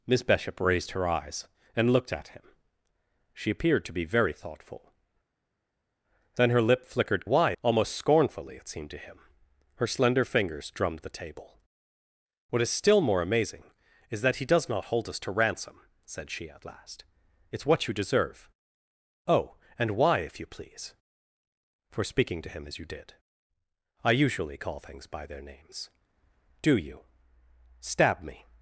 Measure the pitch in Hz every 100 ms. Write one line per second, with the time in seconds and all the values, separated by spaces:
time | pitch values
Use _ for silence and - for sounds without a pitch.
0 | - 123 - 95 - - 92 90 - 95
1 | 87 82 73 - - _ _ - 117 127
2 | - 76 - - _ _ _ _ _ _
3 | _ _ _ - 110 101 165 127 - 87
4 | 80 117 98 - 82 76 - - _ _
5 | _ _ _ _ _ _ _ _ _ _
6 | _ _ _ - 120 120 113 127 - 123
7 | - 95 - 143 160 90 120 113 104 -
8 | - 156 131 - 69 64 - - 73 73
9 | - - _ _ _ _ _ - 117 -
10 | 123 127 123 123 95 73 - - 92 80
11 | 78 - 82 - - _ _ _ _ _
12 | _ _ _ _ _ 117 117 - 202 208
13 | 139 92 87 117 104 - - _ _ _
14 | _ 107 127 - 127 170 - 104 - 117
15 | 95 - - 95 110 92 - - _ _
16 | - - 78 - 80 69 - - - -
17 | - _ _ _ _ 107 135 156 - 104
18 | 98 123 80 - - _ _ _ _ _
19 | _ _ - 147 73 - _ - 113 101
20 | 160 131 78 - - - - - - _
21 | _ _ _ _ _ _ _ _ _ -
22 | 98 - 123 85 - 80 73 73 80 78
23 | - _ _ _ _ _ _ _ _ _
24 | 120 123 143 - 78 69 - 71 - 69
25 | - 78 73 71 71 71 _ - - _
26 | _ _ _ _ _ _ 156 120 71 -
27 | _ _ _ _ _ _ - - - -
28 | 143 92 73 - _ _